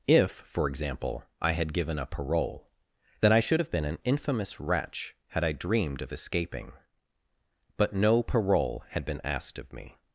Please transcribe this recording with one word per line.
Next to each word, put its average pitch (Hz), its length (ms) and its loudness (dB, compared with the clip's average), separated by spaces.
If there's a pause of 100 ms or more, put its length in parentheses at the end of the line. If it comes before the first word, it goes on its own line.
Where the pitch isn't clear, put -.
If, 131 240 6
for - 380 -2
example, 67 560 -4 (180)
I 82 100 2
had 80 220 -2
given 78 240 0
a 65 80 -4
parole, 71 640 -2 (520)
then 107 120 6
I 113 80 6
should 160 220 2
have 160 140 -2
been 78 140 0
an 76 180 -2
infamous 123 560 -2
wretch - 560 -4 (120)
had 80 160 -2
I 80 100 2
dreamed 85 480 -2
of 67 100 -8
escaping. 71 640 -4 (1040)
But 104 160 2
no 107 280 4
parole 90 680 0
had 73 160 -4
been 73 180 -6
asked 69 340 -4
of - 140 -12
me. 50 240 -14 (180)